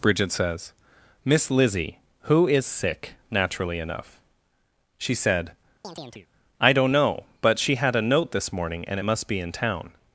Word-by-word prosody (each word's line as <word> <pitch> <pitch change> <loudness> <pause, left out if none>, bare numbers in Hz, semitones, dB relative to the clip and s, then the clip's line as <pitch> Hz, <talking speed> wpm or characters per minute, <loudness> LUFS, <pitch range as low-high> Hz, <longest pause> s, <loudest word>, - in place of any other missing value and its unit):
Bridget 100 -3 +2
says, 85 -2 -3 0.5
"Miss 155 +2 +3
Lizzie, 115 - +1 0.2
who 165 +4 +4
is 135 -3 +3
sick?" - - -5 0.2
naturally 85 -2 -1
enough. 80 0 -10 0.8
She - - -3
said. - - 0 1.1
"I 125 +2 +8
don't 130 -1 +3
know, 145 +1 +2 0.2
but 110 0 +4
she 140 -2 +2
had 130 -3 +1
a 115 - +2
note 145 +9 +2
this 100 - -3
morning 85 -2 -6
and 100 -1 -4
it 100 +3 -2
must 110 - -2
be 105 - -2
in 85 -2 -7
town." - - -4
110 Hz, 160 wpm, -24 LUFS, 90-135 Hz, 1.1 s, I